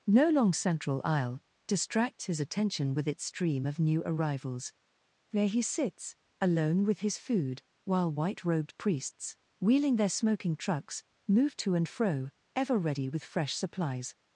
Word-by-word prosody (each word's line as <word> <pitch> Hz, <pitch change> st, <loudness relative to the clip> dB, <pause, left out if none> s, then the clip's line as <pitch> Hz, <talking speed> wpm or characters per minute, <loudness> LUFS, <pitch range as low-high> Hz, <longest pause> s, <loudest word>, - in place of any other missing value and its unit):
No 260 Hz, +11 st, +8 dB
long 260 Hz, -, +6 dB
central 155 Hz, -6 st, 0 dB
aisle 135 Hz, -4 st, 0 dB, 0.3 s
distracts 225 Hz, +5 st, 0 dB
his 175 Hz, -6 st, -2 dB
attention 150 Hz, -3 st, -1 dB
with 150 Hz, 0 st, -1 dB
its 150 Hz, -, -2 dB
stream 145 Hz, -7 st, -1 dB
of 145 Hz, +1 st, -4 dB
new 160 Hz, -1 st, +3 dB
arrivals. 140 Hz, -6 st, -3 dB, 0.6 s
There 205 Hz, -1 st, +3 dB
he 230 Hz, +4 st, +1 dB
sits, 245 Hz, -, -3 dB, 0.3 s
alone 170 Hz, +1 st, +3 dB
with 210 Hz, -2 st, +1 dB
his 210 Hz, -3 st, -1 dB
food, 140 Hz, -, -1 dB, 0.2 s
while 185 Hz, -4 st, +1 dB
white 155 Hz, +8 st, -2 dB
robed 160 Hz, -3 st, -1 dB
priests, 170 Hz, -10 st, -3 dB, 0.2 s
wheeling 255 Hz, +6 st, +4 dB
their 210 Hz, -2 st, +3 dB
smoking 200 Hz, -4 st, +1 dB
trucks, 155 Hz, -2 st, -4 dB, 0.2 s
move 250 Hz, +8 st, +4 dB
to 190 Hz, -4 st, 0 dB
and 170 Hz, -1 st, +2 dB
fro, 155 Hz, -, -1 dB, 0.2 s
ever 260 Hz, -3 st, +2 dB
ready 145 Hz, -6 st, -1 dB
with 160 Hz, +3 st, -5 dB
fresh 155 Hz, -7 st, -2 dB
supplies. 140 Hz, -9 st, -4 dB
175 Hz, 155 wpm, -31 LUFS, 150-210 Hz, 0.6 s, No